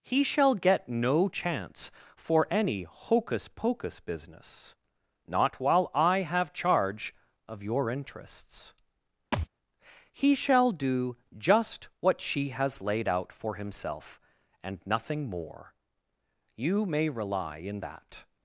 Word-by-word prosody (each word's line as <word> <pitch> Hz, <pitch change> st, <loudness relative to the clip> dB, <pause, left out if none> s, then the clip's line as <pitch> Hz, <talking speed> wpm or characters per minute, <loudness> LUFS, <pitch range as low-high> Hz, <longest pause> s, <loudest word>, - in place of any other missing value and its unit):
He 265 Hz, +3 st, +2 dB
shall 275 Hz, -1 st, +5 dB
get 190 Hz, -, +3 dB
no 130 Hz, +10 st, +2 dB
chance 170 Hz, -3 st, -4 dB, 0.2 s
for 160 Hz, -1 st, +2 dB
any 175 Hz, -, +1 dB
hocus 230 Hz, -, -1 dB
pocus 240 Hz, +2 st, -3 dB
business, -, -, -11 dB, 0.5 s
not -, -, +1 dB
while 180 Hz, 0 st, +3 dB
I 175 Hz, +6 st, +4 dB
have 180 Hz, 0 st, -1 dB
charge 105 Hz, -, +1 dB, 0.3 s
of 110 Hz, -2 st, -12 dB
your 115 Hz, +4 st, 0 dB
interests. 135 Hz, +3 st, -10 dB, 1.4 s
He 280 Hz, +1 st, +4 dB
shall 250 Hz, -2 st, +5 dB
do 130 Hz, -, -1 dB, 0.2 s
just 205 Hz, -, +2 dB
what 185 Hz, -, +3 dB
she 140 Hz, -1 st, -1 dB
has 135 Hz, -2 st, -2 dB
laid 105 Hz, +3 st, -1 dB
out 90 Hz, 0 st, -1 dB
for 110 Hz, -2 st, -6 dB
himself 100 Hz, 0 st, -8 dB, 0.4 s
and 95 Hz, +1 st, -8 dB
nothing 120 Hz, +7 st, -2 dB
more; 85 Hz, -4 st, -10 dB, 0.8 s
you 185 Hz, -, 0 dB
may 155 Hz, -3 st, +1 dB
rely 100 Hz, -, -4 dB
in 100 Hz, +4 st, -7 dB
that." 95 Hz, -, -13 dB
140 Hz, 120 wpm, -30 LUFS, -, 1.4 s, shall